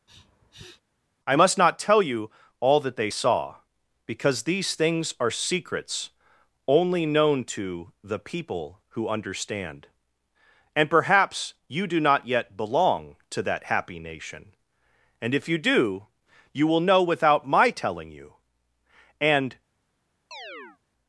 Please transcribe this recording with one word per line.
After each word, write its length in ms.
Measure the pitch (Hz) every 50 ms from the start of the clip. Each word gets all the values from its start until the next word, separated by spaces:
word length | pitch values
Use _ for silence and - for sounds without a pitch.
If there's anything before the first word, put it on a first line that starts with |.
| _ _ - - _ _ _ _ _ _ _ - - - - _ _ _ _ _ _ _ _ _ _
I 100 | - 135
must 200 | 151 180 190 -
not 220 | 196 180 165 156 -
tell 240 | - - 208 220
you 280 | 202 143 120 110 107 - _ _ _ _ _ _
all 200 | 120 131 143 151
that 160 | 131 131 -
they 140 | - 110 104
saw 480 | - - - 127 110 85 67 71 - - _ _ _ _ _ _ _ _ _
because 380 | - 117 - - 143 131 117 -
these 300 | 160 180 196 170 - -
things 400 | - 156 165 165 165 160 - - _
are 100 | 123 113
secrets 800 | - - - - 180 180 - - - 80 - - - - - - _ _ _ _ _ _ _ _ _ _ _
only 400 | - 139 165 180 180 180 175 165
known 380 | 151 147 151 151 151 143 131 113
to 480 | - - 107 101 92 90 85 85 - _ _
The 160 | - 98 107 98
People 640 | _ - - 175 156 - 101 87 78 73 87 _ _ _
who 180 | _ 120 113 95
Understand, 800 | 110 107 98 98 92 - - - 117 101 92 80 71 71 - _ _ _ _ _ _ _ _ _ _ _ _ _ _ _ _ _ _
and 160 | 151 156 151
perhaps 640 | 170 160 147 156 190 196 185 - - - - - - _ _ _
you 180 | 120 170 202
do 140 | 190 175 160
not 260 | 151 147 143 135 -
yet 300 | 117 123 120 - _ 98
belong 600 | 95 110 110 - 156 185 160 104 82 78 73 71 _ _ _
to 120 | - -
that 220 | 101 104 90 80 -
happy 340 | - 117 101 - - 90 82
nation. 560 | 80 80 80 76 - - - 78 80 98 _ _ _ _ _ _ _ _ _ _ _ _ _ _
And 140 | 117 120 135
if 140 | 139 - 165
you 100 | 165 160
do, 480 | 147 254 277 220 135 104 92 98 - _ _ _ _ _ _ _ _ _
you 140 | _ 135 151
will 140 | 160 165 165
know 220 | 170 190 190 190
without 440 | 185 170 165 - 170 151 147 - -
my 240 | 135 151 185 240 247
telling 400 | - - - 107 90 85 80 80
you. 240 | 76 71 69 76 _ _ _ _ _ _ _ _ _ _ _ _ _ _ _ _ _ _
And 360 | 147 151 151 139 135 123 - _ _ _ _ _ _ _ _ _ _ _ _ _ _ _ - - 762 640 539 466 - - 294 _ _ _ _ _ _